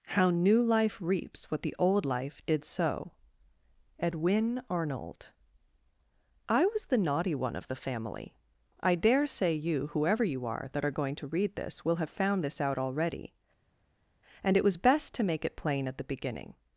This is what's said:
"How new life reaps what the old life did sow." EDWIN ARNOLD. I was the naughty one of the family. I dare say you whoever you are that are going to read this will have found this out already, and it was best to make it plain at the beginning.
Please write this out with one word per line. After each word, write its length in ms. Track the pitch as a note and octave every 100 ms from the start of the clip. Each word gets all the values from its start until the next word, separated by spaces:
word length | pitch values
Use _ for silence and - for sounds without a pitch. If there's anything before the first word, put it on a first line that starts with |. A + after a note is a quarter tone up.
"How 260 | - - F#3
new 320 | F3 F3+ A3+
life 360 | A#3 A3+ A3 -
reaps 520 | F3 F#3+ - - -
what 100 | D3+
the 140 | D#3+ -
old 300 | F3+ G3+
life 360 | C#3 B2 C3+ - -
did 160 | D#3
sow." 520 | - - E3 F2+ - _ - _ _ _ _ _ _ -
EDWIN 640 | F3 E3 E3+ G#3 A3+ B3+ -
ARNOLD. 640 | F3 D#3 C3+ E2 - - _ _ _ _ _ _ _ _ _ _ _ -
I 180 | A#3 F#4
was 180 | A4+
the 120 | - A#3
naughty 380 | E3+ C#3+ F3+
one 220 | C#3 B2 F2
of 100 | -
the 80 |
family. 640 | B2+ - A#2+ A2+ G#1 - _ _ _ _ _
I 160 | F#3
dare 320 | F3 G#3+ C4 D4
say 260 | - F3+
you 340 | D#3 D#3+ D3 C#3+
whoever 360 | D3+ D3+ A3
you 220 | G#3+ C3
are 240 | B2 A2+ B2
that 120 | D3
are 140 | C#3+ C#3
going 160 | C#3 C#3+
to 100 | C#3
read 300 | E3 G3+ -
this 260 | - -
will 140 | D#3+ E3+
have 120 | D#3+
found 340 | - G3 G3
this 180 | D3+ -
out 180 | C#3+ C3
already, 540 | C3 C3+ E3+ - - _ _ _ _ _ _ _ _ _ _ -
and 120 | G3 F#3+
it 80 |
was 140 | G3+ F3+
best 360 | B3 D4+ -
to 100 | -
make 220 | G3 D#3+ -
it 100 | -
plain 320 | D#3+ C#3 C3
at 100 | C3
the 60 |
beginning. 500 | C3+ C3+ C3+ D#2+ G1+ - _